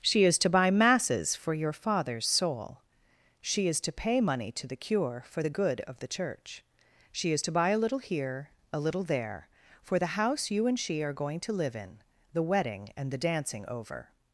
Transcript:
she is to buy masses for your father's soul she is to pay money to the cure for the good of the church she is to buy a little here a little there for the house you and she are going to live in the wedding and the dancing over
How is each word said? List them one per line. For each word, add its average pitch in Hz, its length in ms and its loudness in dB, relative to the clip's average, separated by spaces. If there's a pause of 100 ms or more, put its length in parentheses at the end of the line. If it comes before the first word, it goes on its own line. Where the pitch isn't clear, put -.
she 208 200 4
is 175 160 6
to 185 100 4
buy 185 220 6
masses 214 640 4
for - 180 -4
your 156 200 -2
father's 127 540 -2
soul 139 520 0 (600)
she - 280 0
is 160 140 2
to 165 100 -4
pay 233 280 0
money 131 340 0
to - 120 -8
the 127 100 -8
cure 131 520 -2
for - 160 -4
the 156 100 0
good 147 320 0
of - 200 -12
the - 60 -8
church - 560 -8 (480)
she 165 220 -2
is 147 80 2
to - 120 -2
buy 170 180 4
a 214 100 4
little 226 200 2
here 139 500 -4 (240)
a 151 80 -2
little 165 240 0
there 113 420 -2 (340)
for - 160 0
the 175 220 0
house 240 320 0
you 214 160 2
and 247 100 2
she 156 240 -2
are 147 120 -2
going 147 260 -4
to 220 140 -4
live 147 240 0
in 104 220 -12 (340)
the 165 100 2
wedding 135 540 0
and 139 120 -4
the 131 80 -4
dancing 147 520 -2
over 104 400 -10 (240)